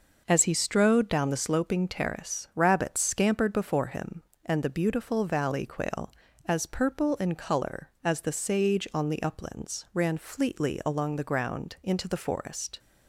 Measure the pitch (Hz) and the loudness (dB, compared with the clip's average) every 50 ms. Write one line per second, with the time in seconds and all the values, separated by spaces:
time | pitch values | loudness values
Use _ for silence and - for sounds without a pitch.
0 | _ _ _ _ _ - 175 165 170 180 165 - - - - 202 202 214 226 233 | _ _ _ _ _ 4 4 6 6 4 2 0 -2 2 4 6 6 8 6 6
1 | 226 202 - 151 139 139 139 135 - - 156 160 170 _ 185 180 185 180 - - | 4 4 2 2 2 2 0 0 0 2 2 2 2 _ 2 0 0 0 0 -2
2 | - - - - - - - - - _ _ 160 165 180 190 175 - - _ - | -2 -2 -2 -6 -8 -8 -8 -8 -10 _ _ 4 6 6 6 4 2 -2 _ -2
3 | - - - - 196 214 220 - 226 214 208 214 196 - - 143 131 - - - | -2 -2 2 2 2 2 2 2 0 0 0 -2 -2 0 0 0 0 0 -4 -6
4 | 50 - - 165 - _ _ _ _ - 165 151 143 147 135 165 170 214 - 240 | -6 -6 -10 -14 -16 _ _ _ _ -2 -2 0 0 -2 -2 0 0 0 0 0
5 | - - 233 220 214 170 165 147 143 139 135 139 - - - - - - - - | -4 -2 -2 -2 0 0 0 0 0 0 -2 -2 -4 -6 -6 -6 -4 -4 -4 -6
6 | - - _ - - _ _ - - - 170 165 - - - - 254 269 - - | -8 -10 _ -20 -20 _ _ -12 -2 -2 -2 -2 -2 -4 -2 0 0 0 0 0
7 | 302 294 294 - 190 180 165 - - - 165 135 - - - - - _ _ _ | 0 0 0 0 0 -2 -2 -4 -2 0 0 0 0 -2 -6 -12 -14 _ _ _
8 | - 175 160 - - 156 147 - - - 196 196 196 196 202 196 - - - 160 | -2 -2 -2 0 -2 -4 -4 -2 -2 0 0 2 2 2 2 0 -2 -2 -2 -2
9 | 151 151 156 - - 156 - - - - - - - - - - - - - 175 | 0 0 -2 -2 -2 -4 -4 -6 -12 -10 -10 -10 -10 -10 -10 -12 -12 -4 -2 0
10 | 170 165 160 156 - - - - 277 254 - - 147 135 - - - 151 147 147 | 0 2 0 -2 -6 -12 -2 -2 -2 -2 0 0 -2 -2 -2 -2 -2 -2 0 0
11 | 147 147 147 147 147 - 143 131 123 120 - - - - - - - 190 185 185 | -2 -2 -2 -4 -2 -2 0 -2 0 -2 -4 -6 -8 -10 -12 -8 -2 0 0 0
12 | - 185 185 - - - - - - - - - - - - - _ _ _ _ | 0 -4 -6 -4 -2 -4 -4 -4 -6 -10 -10 -10 -10 -10 -12 -16 _ _ _ _
13 | _ | _